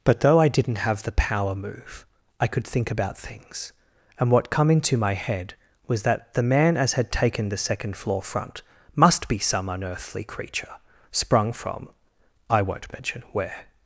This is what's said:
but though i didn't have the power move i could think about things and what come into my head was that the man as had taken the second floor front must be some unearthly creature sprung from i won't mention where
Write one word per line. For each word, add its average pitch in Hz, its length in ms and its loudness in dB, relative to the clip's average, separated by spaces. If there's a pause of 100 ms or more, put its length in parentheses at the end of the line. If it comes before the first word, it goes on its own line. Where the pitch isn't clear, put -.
but - 180 4
though 151 180 6
i 160 80 6
didn't 123 300 2
have 110 260 -2
the 113 80 -6
power 101 420 0
move - 520 -12 (340)
i 123 80 0
could - 180 -2
think 123 240 -2
about 107 280 -4
things - 540 -14 (480)
and 120 120 4
what 120 180 4
come 156 220 4
into 156 260 4
my 104 160 0
head 95 400 -4 (340)
was 110 160 0
that - 300 0
the 123 100 0
man 143 340 4
as 127 160 0
had - 180 -2
taken 113 380 0
the 98 80 -2
second - 380 -4
floor 98 260 -2
front - 400 -8 (340)
must 165 320 6
be 110 100 -2
some 95 320 -2
unearthly 92 540 -6
creature - 460 -8 (420)
sprung 113 420 2
from 98 360 -8 (600)
i 110 120 4
won't - 300 -4
mention - 400 -10
where - 360 -6 (180)